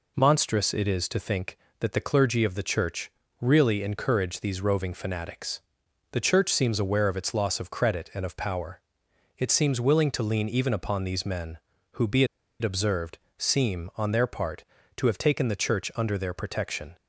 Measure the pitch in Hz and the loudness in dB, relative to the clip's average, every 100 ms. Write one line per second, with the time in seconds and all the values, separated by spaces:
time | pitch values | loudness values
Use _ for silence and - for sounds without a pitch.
0 | _ - 135 151 - 110 - - 101 92 | _ 2 4 4 2 0 0 0 0 0
1 | - 104 - 98 92 - _ _ 113 117 | -2 -4 -2 -2 -4 -14 _ _ -2 -2
2 | - 143 135 117 107 92 98 - 85 - | 2 4 4 4 2 0 -2 0 -2 -4
3 | - _ _ _ 120 156 127 104 101 104 | -14 _ _ _ 4 4 6 2 -2 -2
4 | - 113 90 - 104 92 101 98 92 90 | 0 2 0 -2 -4 0 2 2 0 -4
5 | 98 87 82 - - - _ _ _ _ | -4 -4 -6 -10 -10 -10 _ _ _ _
6 | _ 123 - 185 190 - 123 104 95 104 | _ -4 2 2 4 0 0 0 0 2
7 | 104 92 - 110 101 - 92 - 120 90 | 2 0 -2 -2 -2 -2 -6 0 0 0
8 | - 98 92 - 104 92 82 90 _ _ | -6 -6 -6 -4 -4 -4 -6 -12 _ _
9 | _ _ _ _ 127 - 147 120 123 160 | _ _ _ _ 0 2 2 2 2 4
10 | 151 - 110 110 104 120 127 104 - 101 | 2 0 0 0 0 0 0 -2 -2 -2
11 | 92 95 101 90 82 82 _ _ _ - | -2 -4 -2 -4 -6 -12 _ _ _ -4
12 | 110 131 131 _ _ _ 113 92 104 92 | 0 2 2 _ _ _ -4 0 0 0
13 | 85 - _ _ - 143 120 90 85 - | -4 -12 _ _ -2 0 0 -2 -6 -4
14 | 104 113 123 - 85 80 _ _ _ - | 0 2 0 -2 -4 -4 _ _ _ 0
15 | 123 104 151 143 127 104 - 104 - - | 0 2 0 2 -2 0 0 -2 -2 -4
16 | 113 101 92 85 101 - 101 - 78 90 | -2 -2 -4 -4 -6 -4 -4 -8 -10 -16